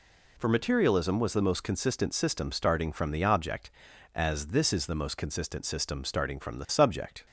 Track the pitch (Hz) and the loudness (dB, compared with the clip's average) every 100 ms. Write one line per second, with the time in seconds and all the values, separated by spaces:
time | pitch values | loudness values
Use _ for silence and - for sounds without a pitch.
0 | _ - - - 117 113 - 247 160 95 | _ -20 -20 -4 2 2 2 4 6 4
1 | 82 101 113 107 98 90 - 98 131 - | 4 2 2 2 2 0 -2 -2 -2 0
2 | 98 - 160 - 71 - 90 80 82 - | -2 0 -2 -2 -4 0 2 2 -2 -2
3 | 78 78 98 101 78 - - - - - | -2 0 2 2 0 -8 -10 -20 -20 -20
4 | - - 80 76 73 127 156 95 - 80 | -10 -2 -2 -2 0 0 2 0 -2 -4
5 | 71 - 76 - 78 71 - 73 - 71 | -4 -4 -6 -4 -6 -8 -6 -4 -4 -4
6 | 67 - 69 69 - 58 69 - 139 80 | -4 -2 -2 -4 -8 -10 -2 4 4 4
7 | - - - | -8 -12 -18